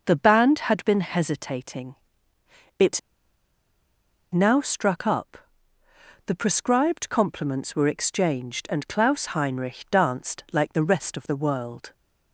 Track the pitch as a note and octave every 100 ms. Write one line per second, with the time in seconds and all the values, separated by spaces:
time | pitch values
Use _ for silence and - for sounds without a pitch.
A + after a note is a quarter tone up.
0 | - D#3+ A3 G#3+ B3 D4+ - F#3 - G3+
1 | E3+ F3+ D#3+ D3 - C3 - C3+ B2+ B2+
2 | _ _ _ _ _ - _ _ F#3+ -
3 | _ _ _ _ _ _ _ _ _ _
4 | _ _ _ F3 G3+ C4+ - - G#3 F3
5 | A3 C#3 - - _ _ _ _ _ _
6 | - - - F3 G#3 - - B3 D#4 E4+
7 | - - F#3+ - D3 C3+ - - D3 -
8 | - - F3 C3 B2 - - D#3 - -
9 | A#3 C#4+ - D#3+ C#3+ B2+ B2+ - - G3
10 | D#3 B2+ - - - D#3 D3+ E3 D#3 F#3
11 | - E3 - C#3 D3+ C3+ A#2+ A#2+ - _
12 | _ _ _